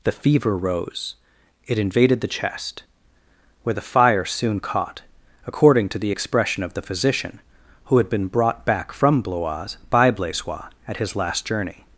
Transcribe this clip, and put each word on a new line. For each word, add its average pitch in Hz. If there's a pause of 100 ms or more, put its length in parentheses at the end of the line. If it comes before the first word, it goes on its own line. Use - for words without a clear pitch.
The 107
fever 123
rose: - (520)
it 120
invaded 120
the 98
chest, - (800)
where 113
the -
fire 117
soon 107
caught, - (420)
according 123
to 104
the 104
expression 101
of 87
the -
physician, - (460)
who 131
had 117
been 101
brought 117
back -
from 139
Blois 85 (160)
by 123
Blaisois 85 (180)
at -
his 104
last 87
journey. 101 (120)